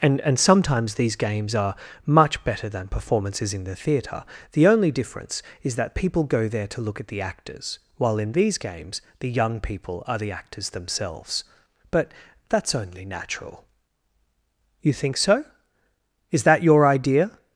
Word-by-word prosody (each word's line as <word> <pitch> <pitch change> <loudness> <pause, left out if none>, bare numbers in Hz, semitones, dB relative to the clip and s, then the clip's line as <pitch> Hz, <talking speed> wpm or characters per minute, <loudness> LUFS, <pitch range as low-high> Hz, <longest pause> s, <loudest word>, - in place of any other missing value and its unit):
And 140 -2 +4
and 140 -5 +2
sometimes 140 - +5
these 115 -3 0
games 105 0 -3
are 100 -3 0 0.3
much 155 +1 +5
better 110 -3 -3
than 95 -2 -8
performances 105 -1 -2
in 95 -2 -8
the 95 0 -8
theater, 140 +4 -2 0.3
the 155 +4 +7
only 205 -6 +6
difference 130 -6 -6 0.2
is 135 -4 -3
that - - -3
people 180 -3 0
go 110 -6 0
there 105 -3 -4
to 120 - -9
look 105 -2 -6
at - - -11
the 100 -3 -6
actors, 95 -2 -8 0.2
while 115 -3 +1
in 110 0 -3
these 195 - +2
games 80 -3 -9 0.2
the 130 - -5
young 115 -3 0
people 95 -4 -9
are - - -2
the 105 -1 -5
actors 100 +1 -8
themselves. 90 -1 -5 0.5
But - - +1 0.4
that's 220 -4 +1
only 95 -8 -7
natural." 90 -3 -9 1.1
"You 150 - +3
think 135 0 -3
so? 205 +10 +4 0.9
Is - - +2
that 155 0 +7
your 150 -3 +8
idea?" 140 - +3
115 Hz, 165 wpm, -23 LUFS, 100-150 Hz, 1.1 s, your